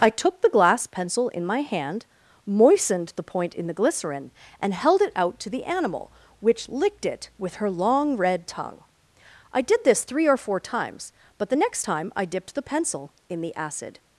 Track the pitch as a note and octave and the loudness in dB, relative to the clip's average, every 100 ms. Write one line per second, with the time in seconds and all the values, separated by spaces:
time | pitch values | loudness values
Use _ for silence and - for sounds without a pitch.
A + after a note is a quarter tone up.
0 | A3 - F4+ - A4 A3+ F3 A3+ - - | 4 4 -2 2 4 6 6 4 -2 -6
1 | F3+ - B3 F3 F3 A#3+ D4 F#3 C#3 G3+ | -4 -2 -2 -2 -2 -4 -2 -4 -4 -6
2 | - _ _ _ - G3+ B3 G4+ - F3+ | -10 _ _ _ -4 6 8 8 2 -2
3 | E3+ - - F#3 F3 - E3 E3 B3 - | -2 -10 -6 -4 -4 -4 -6 0 0 0
4 | D#3+ C#3 C3+ _ - - G3+ F3+ D4 F#4+ | -6 -6 -10 _ -20 -6 -6 0 2 4
5 | G#4 - F3 - G#3+ B3+ - F#4 C4+ D3+ | 2 0 -2 -2 -8 -8 -4 -4 -2 -6
6 | - _ _ _ G#3 A#3 - B3+ G4+ - | -12 _ _ _ 0 0 -4 -2 -2 -2
7 | F3+ B2+ - - F#3 - G#3 F3 G3+ C4+ | -6 -6 -14 -10 -10 -4 -4 0 2 2
8 | D4 B3 F#3 F3+ F3 - - - _ _ | 2 2 0 0 -4 -10 -10 -12 _ _
9 | _ _ - - _ C4 B3+ A#4+ D4+ G#3+ | _ _ -20 -20 _ -4 2 4 4 4
10 | - C4+ D#4+ C4+ - F#3 - A#3 B2 - | 0 0 2 2 0 -4 -4 -6 -6 -8
11 | - _ _ _ G3+ C#4 A#4 - - D#3 | -18 _ _ _ -2 0 0 -2 -4 -4
12 | E3+ - F#3 F#3 - - - D4 E4 D3 | -4 -6 -4 -6 -6 -10 -4 -4 -2 -6
13 | C#3 _ _ E3+ E3 - D#3 - G#2+ - | -12 _ _ -8 -6 -6 -8 -8 -14 -16
14 | _ | _